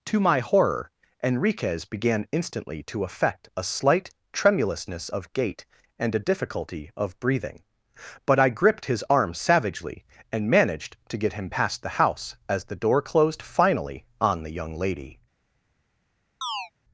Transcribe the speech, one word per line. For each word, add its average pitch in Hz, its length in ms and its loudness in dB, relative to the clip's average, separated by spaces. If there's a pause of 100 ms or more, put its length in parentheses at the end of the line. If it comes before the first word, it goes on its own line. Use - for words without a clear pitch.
To 214 140 0
my 170 200 4
horror 113 500 2 (320)
Enriquez 120 640 0
began 107 460 0
instantly 117 540 -6
to 104 180 -4
affect - 540 -4
a 95 80 -6
slight 170 500 0 (160)
tremulousness 98 760 0
of - 260 -8
gait 123 320 -4 (340)
and 113 160 0
a 110 60 0
difficulty 87 800 -4
of 98 200 -4
breathing; - 440 -2 (640)
but 135 120 6
I 135 120 6
gripped 175 420 2
his 110 180 -2
arm 110 240 4
savagely, 107 720 0 (300)
and 107 160 -2
managed 127 480 2 (100)
to 117 100 -6
get 104 140 0
him 95 180 -8
past - 360 -2
the 92 180 -4
house - 360 0 (120)
as 98 160 -2
the 98 160 -10
door 123 220 2
closed 156 400 2
finally 104 640 -2 (120)
on 92 260 0
the 80 100 -8
young 80 200 -6
lady. 78 460 -6 (1700)